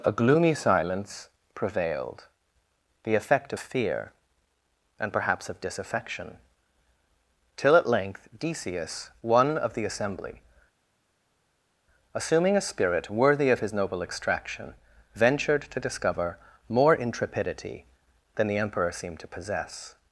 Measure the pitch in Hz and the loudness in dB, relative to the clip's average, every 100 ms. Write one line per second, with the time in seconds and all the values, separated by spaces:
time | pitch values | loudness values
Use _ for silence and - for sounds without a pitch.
0 | - 107 117 151 170 151 117 92 85 92 | 0 2 4 6 4 2 4 4 2 -4
1 | 98 - - _ _ - 104 104 85 69 | -8 -14 -18 _ _ -6 -4 0 -2 -2
2 | 62 - - _ _ _ _ _ _ _ | -6 -12 -20 _ _ _ _ _ _ _
3 | 113 107 - 139 - 107 - 135 104 58 | 0 0 2 0 0 -10 -6 -2 -2 -2
4 | 52 _ _ _ _ _ _ _ _ _ | -6 _ _ _ _ _ _ _ _ _
5 | 107 104 101 95 - 90 92 - 95 113 | -4 -2 0 -2 -4 -8 -8 -8 -6 -6
6 | - - 90 - _ _ _ _ _ _ | -6 -12 -12 -16 _ _ _ _ _ _
7 | _ _ _ _ _ - 135 165 117 113 | _ _ _ _ _ 0 6 6 6 0
8 | 95 98 - 113 160 156 95 90 80 - | 0 -10 -20 -8 -8 -6 -6 -6 -6 -10
9 | - _ 113 117 139 156 113 117 104 - | -14 _ 4 4 4 0 -4 -4 -6 -4
10 | 104 92 - - _ _ _ _ _ _ | -6 -6 -10 -14 _ _ _ _ _ _
11 | _ _ _ _ _ _ _ _ _ _ | _ _ _ _ _ _ _ _ _ _
12 | _ 110 - 160 185 202 - - 92 87 | _ -8 2 4 4 2 0 0 2 2
13 | - 107 139 147 135 120 104 104 98 90 | -2 2 4 4 2 2 0 -2 -2 -4
14 | 87 - - 90 - - 117 - _ _ | -8 -4 -2 -2 -4 -14 -14 -16 _ _
15 | _ 101 117 139 - 147 - 131 123 - | _ 2 2 4 0 0 -2 -6 -6 -2
16 | 95 87 87 - - _ _ 113 147 160 | -2 -2 -4 -6 -20 _ _ 4 4 4
17 | 120 - 104 - 92 80 95 - _ _ | 0 -4 -4 -2 -4 -6 -10 -12 _ _
18 | _ _ _ - 104 101 107 101 87 87 | _ _ _ -2 0 0 -2 -2 -2 -2
19 | 90 80 - - 95 90 76 - - _ | -10 -12 -14 -12 -6 -6 -6 -12 -18 _
20 | _ | _